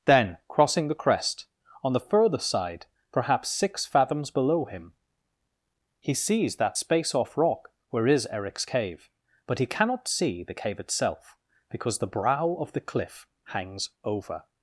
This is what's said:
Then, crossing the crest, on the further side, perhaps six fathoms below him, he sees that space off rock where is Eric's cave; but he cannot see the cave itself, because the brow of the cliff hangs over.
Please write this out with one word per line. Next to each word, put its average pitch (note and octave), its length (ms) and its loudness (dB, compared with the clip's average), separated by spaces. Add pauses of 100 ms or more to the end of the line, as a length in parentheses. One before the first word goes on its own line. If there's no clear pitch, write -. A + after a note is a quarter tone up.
Then, A#2 320 6 (100)
crossing D3+ 400 2
the D3+ 80 0
crest, - 500 0 (380)
on C3 100 0
the B2 60 2
further G#3 400 2
side, F2 460 -4 (260)
perhaps B2+ 380 0
six - 360 -2
fathoms C#3+ 460 2
below C#3+ 360 2
him, F2 280 -14 (1080)
he C#3+ 140 -2
sees G#3 420 0
that G#2 220 -2
space - 380 0
off B2+ 240 0
rock D3 320 0 (200)
where A#2 160 2
is C3+ 200 4
Eric's G2+ 400 -6
cave; G2+ 460 -4 (360)
but - 140 -2
he C3 60 2
cannot A#3+ 420 -2
see F2+ 360 -4
the - 100 -10
cave - 260 -6
itself, - 560 -4 (340)
because A#2 300 -4
the G#2+ 80 -2
brow C#3 520 0
of D3 120 -8
the - 80 -4
cliff - 480 -6 (200)
hangs F#2+ 420 -8 (140)
over. F#2+ 400 -6 (180)